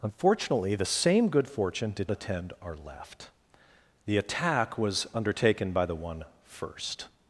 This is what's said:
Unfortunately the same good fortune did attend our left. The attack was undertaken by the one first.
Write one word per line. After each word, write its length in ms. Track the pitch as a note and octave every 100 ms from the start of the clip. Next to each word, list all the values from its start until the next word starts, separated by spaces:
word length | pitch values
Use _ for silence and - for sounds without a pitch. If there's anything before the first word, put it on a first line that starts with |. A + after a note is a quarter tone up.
Unfortunately 720 | A2 - F#3 G#3+ - B2+ F#2+
the 100 | G#2
same 440 | F#2 - E3+ G#3 A3+
good 200 | C#3+ C3
fortune 420 | - F#2+ - A2
did 200 | G2+ G2
attend 420 | G2+ - F2+ F2+ -
our 160 | F2+ D2+
left. 540 | D2+ E2+ - - - _ _ _ _ _ _ _
The 120 | - G#2
attack 600 | - - E3+ C#3+ A2+ -
was 300 | G#2+ F#2+ -
undertaken 580 | A2+ G#2+ - A#2 G#2 F#2+
by 140 | F2+
the 100 | F2
one 300 | E2 E2 E2 - _
first. 640 | _ - - - - - - _